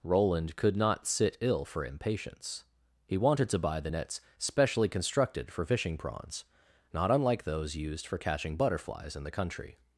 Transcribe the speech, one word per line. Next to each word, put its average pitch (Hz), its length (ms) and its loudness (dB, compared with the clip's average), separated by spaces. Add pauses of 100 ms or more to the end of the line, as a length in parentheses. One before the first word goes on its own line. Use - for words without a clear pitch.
Roland 87 520 4
could 101 220 2
not 107 280 2
sit - 360 0
ill 113 240 0
for 73 200 -6
impatience. - 760 -6 (420)
He 95 120 -2
wanted 135 320 4
to 98 100 2
buy 80 220 0
the 78 100 -4
nets 80 320 -4 (160)
specially 123 500 2
constructed - 640 0
for 87 140 -2
fishing 90 320 0
prawns, - 480 -8 (480)
not 90 180 2
unlike 127 320 4
those 78 320 -4
used 76 300 -6
for - 140 -6
catching 80 360 -2
butterflies 85 600 -2
in 71 80 -8
the 73 80 -8
country. - 480 -6 (180)